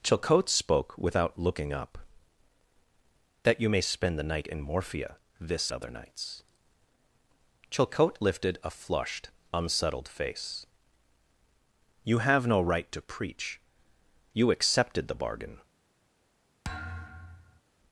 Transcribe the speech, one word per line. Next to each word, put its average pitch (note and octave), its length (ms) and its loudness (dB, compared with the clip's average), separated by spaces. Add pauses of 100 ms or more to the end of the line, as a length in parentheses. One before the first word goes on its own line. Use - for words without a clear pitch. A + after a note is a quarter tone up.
Chilcote D#3 460 4
spoke - 480 2
without F2 400 0
looking D#2+ 360 0
up. - 240 -8 (1500)
"That A#2 180 4
you A2 80 4
may G2 120 4
spend F2 360 -2
the D2 60 -2
night D#2 240 -2
in D#2 140 -8
morphia D2+ 560 -4 (220)
this E2 320 -4
other B1 180 -8
nights?" - 540 -14 (1300)
Chilcote - 500 2
lifted F#2+ 440 2
a E2 60 -4
flushed, - 600 -4 (240)
unsettled D#2+ 540 -2
face. - 580 -8 (1400)
"You A2+ 160 4
have C3 260 4
no A2 140 6
right E2+ 320 2
to D#2 100 -8
preach. - 580 -10 (760)
You A2+ 180 4
accepted - 560 2
the C2+ 80 -4
bargain." A1+ 440 -6 (2250)